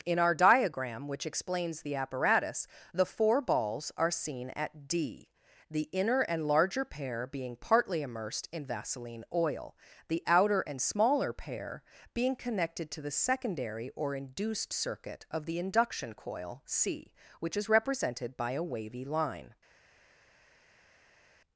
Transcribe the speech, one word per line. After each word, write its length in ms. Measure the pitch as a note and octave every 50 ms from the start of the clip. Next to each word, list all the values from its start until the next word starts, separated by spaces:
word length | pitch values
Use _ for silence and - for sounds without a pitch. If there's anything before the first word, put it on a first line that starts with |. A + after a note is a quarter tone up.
| -
In 140 | F3 E3+
our 160 | F3 E3+ E3+ E3+
diagram, 720 | D3 F3+ F#3+ A#3 C4 B3 E3+ - C3 C3 B2 A#2 A#2 C#3+
which 180 | C#3+ C#3 C#3 -
explains 580 | D#3 - - - - F3+ F3+ F3 E3+ D#3+ - -
the 120 | D3 C#3+
apparatus, 680 | C3+ C3+ - - B2+ D3 F#3 A3+ G3 C3 F#2+ - - - - - - - - -
the 120 | E3+ F#3
four 360 | - - - A3 G#3+ A3+ C#4+
balls 500 | B3+ - D#3 C3 A2+ G#2 A2 C#3+ - - -
are 140 | - D#3+ E3+
seen 400 | E3+ - - D#3 C3+ B2 B2+ B2+
at 360 | - - D3+ - - D3+ C#3+
D, 420 | C#3 E3+ F3 D#3 B2 F2+ - - _ _ _ _ _ _ - - _
the 200 | D#3 D#3 D3+ _
inner 300 | - F#3 G3 A3 A#3+ C4
and 260 | B3 - E3+ E3 D#3
larger 380 | D3 D3 D3+ F3 F#3+ - C4 C4+
pair 420 | _ - C#3+ C#3+ C3 A#2+ A#2 B2
being 300 | C3 - C3+ B2+ B2 B2
partly 440 | - - - A3 A#3 - - F#3+ D#3+
immersed 460 | D3 B2+ A#2 A2+ A2 G#2+ - - - - -
in 120 | E3 C#3+
vaseline 600 | C3 A#2+ G#2 - - - B2+ A#2+ A#2+ A#2 A2+ - _ -
oil, 440 | F3 E3+ D#3 B2+ D#2+ A#1 G#1+ _ _ - - - - _
the 160 | - E3 E3+ -
outer 360 | - E3+ F3+ G3+ G#3 G#3 F#3+
and 200 | - - C#3+ C3
smaller 520 | - - - G#3 G#3+ B3 C#4+ C4+ F#3 B2 -
pair 500 | - - D#3 B2+ A2 G2 F#2 - D3 _ _ - - - - _
being 240 | A#3 A#3+ B3+ C4
connected 540 | B3+ - B3 A3+ G3 E3+ E3 _ - E3 D3+
to 100 | - -
the 100 | C#3 D3
secondary 760 | - - - - C4 C4 - A3+ F3 C#3+ B2 A2 A2 A2+ A#2 B2+
or 240 | - - D#3 C#3 C#3
induced 580 | C3+ C#3 C3 C3 - G#3 A3 A3 - - _ -
circuit 520 | - - B2+ G#2+ - - - E2 - - _
of 160 | - D#3+ D3+
the 120 | E3 E3 E3+
induction 560 | F3+ F#3+ F3+ A3 A#3 - - - - A#2 G#2+
coil 480 | - - B2 G#2 F#2 F2+ F2 G#2+ C3+ _
C, 480 | - - - - G3+ D#3 - - - _ _ - - - -
which 180 | - E3+ -
is 100 | G3+ G#3
represented 680 | G#3+ G#3+ A3 A3 C4+ C4+ - - C3 B2 - C3 A#2+ C3+
by 140 | - A#2+ A#2+
a 120 | C3 D3 F3
wavy 420 | E3+ C3 A2+ A2 G#2+ A#2+ B2 C3
line. 500 | C#3 D3+ D#3+ D#3+ C3 G2 E2 C2 - A2 _ _ _ _ _ _ _ _ _ _ _ _ _ _ _ _ _ _ _ _ _ _ _ _ _ _ _ _ _ _ _ _ _ _ _ _ _ _ _ _